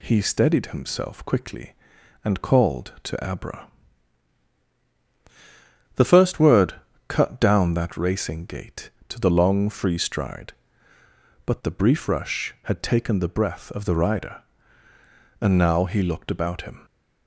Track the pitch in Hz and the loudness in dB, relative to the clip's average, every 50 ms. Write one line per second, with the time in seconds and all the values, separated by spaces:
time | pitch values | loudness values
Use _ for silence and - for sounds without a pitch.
0 | - - 120 107 101 - - - 113 156 170 131 - - - - - - - - | 0 0 0 0 0 -2 0 2 2 2 2 0 -2 -4 -10 -10 -10 -8 -8 -8
1 | - - - - - - - 127 - - - 58 62 - _ _ _ _ _ _ | -8 -8 -10 -14 -6 -4 -4 -4 -4 -8 -14 -14 -14 -16 _ _ _ _ _ _
2 | _ _ _ _ _ 107 98 - - - 135 127 113 82 65 64 - - - - | _ _ _ _ _ -4 -4 -4 0 2 4 4 4 2 0 -4 -10 -14 -20 -16
3 | _ - - - - 92 92 - - 87 - - - _ _ _ _ _ _ _ | _ -10 -8 -8 -6 -8 -8 -8 -8 -12 -12 -12 -16 _ _ _ _ _ _ _
4 | _ _ _ _ _ _ _ _ _ _ _ _ _ _ _ _ _ _ _ _ | _ _ _ _ _ _ _ _ _ _ _ _ _ _ _ _ _ _ _ _
5 | _ _ _ _ _ - _ - - - - - _ _ _ _ _ _ _ - | _ _ _ _ _ -20 _ -20 -20 -20 -20 -20 _ _ _ _ _ _ _ 0
6 | 120 - - 180 185 180 - - 151 156 123 104 92 82 - - _ _ _ _ | 4 8 8 8 6 6 4 4 6 6 8 6 4 2 0 -16 _ _ _ _
7 | _ _ - - - - - - 117 101 104 101 92 85 85 85 85 85 - 87 | _ _ 0 0 0 0 2 2 2 4 4 4 2 2 0 -2 -4 -4 -4 -4
8 | 87 90 95 92 - - 82 80 85 - - - - - _ - - - _ _ | -2 -2 -2 -2 -4 -8 -8 -8 -10 -10 -12 -12 -12 -14 _ -18 -18 -18 _ _
9 | - _ - 120 107 92 87 87 87 95 98 101 101 104 - - - 95 85 87 | -20 _ -8 0 0 2 4 4 4 4 2 0 -2 -4 -4 -2 -2 -2 -2 -2
10 | - - - - 69 60 50 - - - - _ _ _ _ _ _ _ _ _ | -4 -6 -6 -6 -8 -8 -10 -14 -16 -18 -20 _ _ _ _ _ _ _ _ _
11 | _ _ _ _ _ _ _ _ _ - 120 - - - 82 - 95 113 143 - | _ _ _ _ _ _ _ _ _ -4 -4 -2 -4 -6 -2 2 2 2 2 2
12 | - - 87 71 69 - - - - - - _ _ - 101 - - - 123 117 | 0 -4 -4 -4 -4 -8 -8 -8 -8 -12 -14 _ _ -6 -6 -6 -2 -2 -2 -2
13 | - - 110 92 90 85 - 107 110 92 87 - - - - 104 104 92 87 82 | 0 0 -2 -2 -2 -2 -2 -2 -4 -2 -4 -10 -16 -12 -12 -6 -2 -2 0 2
14 | 82 98 110 95 - - - - _ _ _ _ _ _ _ _ _ _ _ _ | 2 0 0 -4 -6 -10 -16 -18 _ _ _ _ _ _ _ _ _ _ _ _
15 | _ _ _ _ _ _ _ _ - 101 95 90 87 85 85 85 90 87 98 104 | _ _ _ _ _ _ _ _ 0 2 4 4 4 4 4 2 0 0 0 -2
16 | 92 87 80 - - - 98 - 82 85 87 - - - - - - _ _ _ | 0 0 -2 -4 -4 -8 -4 -2 -2 -4 -4 -6 -10 -14 -16 -18 -20 _ _ _
17 | _ _ _ _ _ | _ _ _ _ _